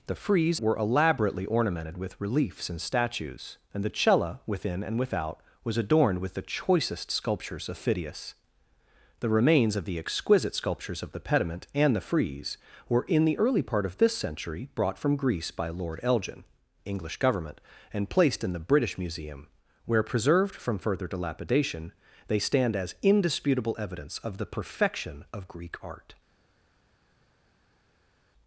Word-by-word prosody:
The - - -3
frieze 170 -5 +2
were 110 0 +2
elaborately 110 - +3
ornamented 95 -8 -1
with 95 +1 -8
reliefs 120 +3 -1
and 85 -2 -7
statues, 120 - -3
and 100 0 -4
the 105 - -2
cella, - - +3
within 90 +2 -3
and 110 +2 -3
without, 90 -11 -3 0.2
was 115 0 -2
adorned 115 -4 +4
with 95 0 -6
the 95 - -4
choicest 175 - 0
sculptures - - -3
of - - -7
Phidias, - - -3 0.9
The 115 - -1
remains 110 -1 +5
of 100 - -2
the 85 -2 -4
exquisite - - +3
sculptures - - -4
of - - -9
the - - -8
pediment 85 +1 -1
and 145 -3 +5
the 105 - 0
frieze 70 -4 -2 0.3
were 120 +1 +2
in 160 -4 +4
the 155 -1 +2
early 220 - +3
part 105 -6 -1
of 90 - -9
this 230 0 +5
century 80 - -6
brought 95 -1 -1
from 145 0 +1
Greece 125 - -1
by 85 - -4
Lord 85 -1 -6
Elgin, 125 -5 0 0.4
English 95 -5 -5
government, 95 - 0 0.3
and 100 -1 -3
placed 170 -8 +3
in 90 - -2
the 85 -2 -7
British 120 - +3
Museum, 80 -5 -8 0.4
where, 110 -1 +3
preserved 150 - +3
from 115 -5 -3
further 95 -3 -3
dilapidation, 85 - -2 0.4
they 105 - +2
stand 120 -1 +2
as 90 -2 -4
indisputable 145 - +3
evidence 90 -9 -7
of 105 -4 -7
the - - -5
perfection 70 +1 -3
of 100 -4 -10
Greek 85 0 -12
art. - - -13
105 Hz, 155 wpm, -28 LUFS, 90-130 Hz, 0.9 s, remains